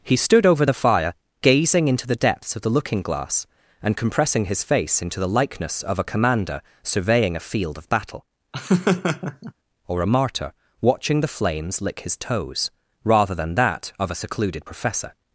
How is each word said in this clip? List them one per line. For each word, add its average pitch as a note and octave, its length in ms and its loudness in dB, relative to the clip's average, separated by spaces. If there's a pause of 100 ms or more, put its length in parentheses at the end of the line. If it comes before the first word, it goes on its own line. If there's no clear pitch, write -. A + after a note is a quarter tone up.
He - 120 2
stood A3 300 4
over D#3 200 6
the C3+ 100 2
fire F2 400 2 (280)
gazing D#3 460 4
into B2+ 180 0
the B2 140 -2
depths - 340 0
of G#2 80 -8
the A2+ 80 0
looking A#2 300 0
glass, C#2+ 460 -4 (360)
and G#2 140 0
compressing A2+ 500 0
his F#2+ 200 -4
face G#2 360 0
into F2 200 -6
the F#2 80 0
likeness A2 540 -2
of F#2+ 140 -4
a F#2 60 -2
commander G#2+ 580 0 (220)
surveying G2+ 540 0
a - 80 -8
field E2 320 -4
of D#2 120 -16
battle, - 360 -4 (1600)
or F2+ 140 -2
a F2 60 2
martyr B2 440 0 (300)
watching D3 400 2
the - 60 -2
flames E2 520 -4
lick G2 200 -6
his - 180 -8
toes, D#2+ 540 -6 (320)
rather G#2 320 4
than E2 180 -4
that A2 460 0
of F#2+ 100 0
a - 60 -6
secluded F#2 500 -4
Professor. - 540 -6 (180)